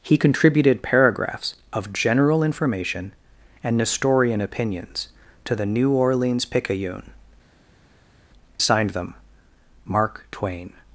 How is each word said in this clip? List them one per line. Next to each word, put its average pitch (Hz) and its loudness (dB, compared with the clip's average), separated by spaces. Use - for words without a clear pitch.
He 151 4
contributed 143 4
paragraphs - 0
of 101 -6
general 143 2
information 98 -4
and 117 0
Nestorian 120 2
opinions 101 -6
to 117 -2
the 104 -4
New 117 0
Orleans 127 0
Picayune, 98 -4
signed 107 2
them 90 -8
"Mark 107 -2
Twain." 90 -8